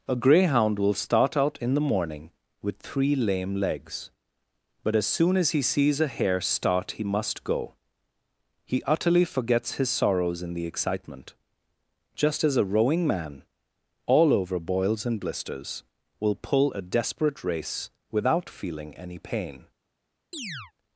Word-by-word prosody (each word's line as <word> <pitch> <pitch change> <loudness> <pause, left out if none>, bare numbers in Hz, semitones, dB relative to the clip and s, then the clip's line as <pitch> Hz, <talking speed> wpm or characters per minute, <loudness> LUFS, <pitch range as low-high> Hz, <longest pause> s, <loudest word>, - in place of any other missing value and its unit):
A 130 - 0
greyhound 125 - +5
will 100 0 +2
start 130 +8 +2
out 145 +2 +1
in 125 +3 0
the 150 +1 +1
morning 80 - -2 0.3
with 100 0 -5
three 140 +1 0
lame 100 -6 -1
legs, 100 - -4 0.7
but 110 - 0
as 105 -2 +3
soon 175 - +3
as 175 -6 +3
he 150 - +1
sees 145 +3 +2
a 160 - +3
hare 95 -8 0
start 90 +1 +1
he 110 - -6
must 105 +2 -2
go. - - -3 0.9
He 130 - -1
utterly 170 +4 +4
forgets 120 -6 0
his 135 -2 0
sorrows 90 -2 +1
in 85 -1 -6
the 85 0 -4
excitement, 70 -5 -5 0.8
just 150 +1 +1
as 145 -4 +3
a - - +4
rowing 115 - +2
man, 80 - -3 0.6
all 160 -2 +6
over 90 -1 0
boils 95 +6 -1
and 115 -3 -1
blisters, 70 -7 -6 0.4
will 105 -1 +1
pull 140 +6 +1
a 100 - -5
desperate 120 +9 -1
race 85 -3 -4 0.2
without 165 +11 +1
feeling 75 -5 -9
any 90 -1 -11
pain. - - -6
110 Hz, 145 wpm, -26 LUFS, 95-140 Hz, 0.9 s, all